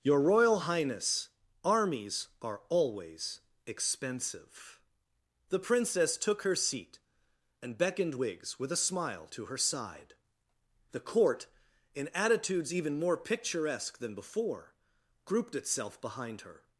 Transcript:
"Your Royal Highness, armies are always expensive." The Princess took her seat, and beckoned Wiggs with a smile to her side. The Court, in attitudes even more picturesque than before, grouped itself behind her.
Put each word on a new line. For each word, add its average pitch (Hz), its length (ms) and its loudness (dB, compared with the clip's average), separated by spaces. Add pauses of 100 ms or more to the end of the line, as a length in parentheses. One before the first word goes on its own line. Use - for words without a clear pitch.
"Your 143 160 6
Royal 208 420 6
Highness, 147 680 0 (340)
armies 165 680 2 (120)
are 107 280 -6
always 101 720 -2 (260)
expensive." - 1120 -6 (680)
The 185 100 0
Princess 190 580 2
took 208 240 0
her 190 140 0
seat, - 420 -2 (640)
and 123 160 -8
beckoned 175 380 0
Wiggs 120 480 -4
with 131 100 -4
a 170 60 -2
smile 123 520 -4
to - 160 -10
her 123 100 -10
side. 110 600 -4 (760)
The 156 80 -6
Court, 180 480 2 (460)
in 143 160 -6
attitudes 190 640 0
even 151 260 -2
more 170 160 2
picturesque 156 840 -4
than 110 140 -6
before, 120 600 -6 (500)
grouped 226 320 -2
itself 107 460 -4
behind 113 400 -8
her. 82 240 -20 (140)